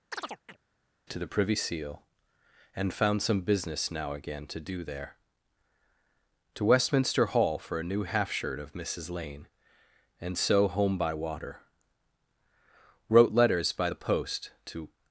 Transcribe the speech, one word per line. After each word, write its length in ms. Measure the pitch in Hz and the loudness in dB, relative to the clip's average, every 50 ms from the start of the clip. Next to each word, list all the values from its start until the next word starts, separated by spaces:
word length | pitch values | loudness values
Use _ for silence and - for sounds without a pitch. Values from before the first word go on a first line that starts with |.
| _ _ - 440 381 254 226 - _ - - _ _ _ _ _ _ _ _ _ _ _ | _ _ -10 -10 -8 -8 -10 -12 _ -20 -20 _ _ _ _ _ _ _ _ _ _ _
To 80 | - 87 | -6 -6
the 100 | 87 80 | -6 -2
Privy 280 | - 104 98 92 107 | 0 0 2 2 2
Seal, 460 | - - - 87 78 73 71 73 - _ _ _ _ _ _ _ _ _ _ _ _ - _ _ | 0 0 -4 -4 -4 -6 -6 -10 -12 _ _ _ _ _ _ _ _ _ _ _ _ -20 _ _
and 160 | 95 98 95 | -2 -2 -2
found 300 | - - 110 104 104 104 | 0 2 2 2 2 2
some 180 | - - 104 98 | 2 2 0 0
business 500 | 90 101 104 95 - 87 78 - - - | 2 2 0 2 0 -4 -6 -6 -6 -4
now 220 | 85 78 78 73 | -4 -4 -4 -4
again 340 | 71 73 - 82 73 71 73 - | -6 -6 -8 -8 -8 -8 -10 -10
to 120 | - 82 | -10 -10
do 240 | 73 95 92 90 82 | -8 -6 -6 -6 -6
there. 320 | 73 71 69 69 - - _ _ _ _ _ _ _ _ _ _ _ _ _ _ _ _ _ _ _ _ _ _ _ _ _ _ _ _ | -6 -8 -8 -10 -10 -14 _ _ _ _ _ _ _ _ _ _ _ _ _ _ _ _ _ _ _ _ _ _ _ _ _ _ _ _
To 100 | - 107 | -2 4
Westminster 600 | 104 123 127 - - - 135 131 - - - 117 | 6 6 6 4 2 2 2 2 2 2 2 0
Hall 320 | 98 - 123 107 80 78 76 | 2 2 2 2 2 0 -4
for 220 | - - 85 80 | -6 -6 -6 -4
a 40 | 82 | -4
new 180 | 87 95 104 | -2 -2 -4
half 280 | 104 - - 107 101 - | -4 -2 -2 -2 -2 -2
shirt 300 | - - - 73 67 71 | -4 -4 -4 -4 -6 -6
of 160 | 73 71 _ | -8 -10 _
Missus 320 | 87 82 - - 87 82 85 | -10 -8 -8 -8 -8 -8 -8
Lane, 400 | 87 87 82 73 71 71 76 _ _ _ _ _ _ _ _ _ _ _ _ _ _ _ | -6 -6 -6 -8 -10 -12 -16 _ _ _ _ _ _ _ _ _ _ _ _ _ _ _
and 160 | 90 90 92 | -8 -6 -4
so 320 | - - - 104 101 101 98 | -4 0 4 4 4 4 4
home 300 | 82 98 101 98 98 87 | 2 2 2 2 2 0
by 160 | 85 80 80 | 0 -2 -2
water. 460 | 78 80 80 78 78 - 69 - - _ _ _ _ _ _ _ _ _ _ _ _ _ _ _ _ _ _ _ _ _ _ _ - - - _ _ _ _ | -4 -4 -4 -6 -6 -8 -10 -12 -14 _ _ _ _ _ _ _ _ _ _ _ _ _ _ _ _ _ _ _ _ _ _ _ -20 -20 -20 _ _ _ _
Wrote 240 | 110 117 120 98 | 8 8 8 8
letters 400 | 104 117 120 113 92 87 82 - | 6 4 6 6 4 2 0 -2
by 180 | - - 90 | -2 0 0
the 100 | 87 87 | 0 -2
post 560 | - - - 101 80 69 - - - - - - _ _ | -4 0 0 0 0 0 -4 -8 -10 -10 -14 -18 _ _
to 260 | - - 87 78 - _ _ _ _ | -12 -10 -10 -10 -12 _ _ _ _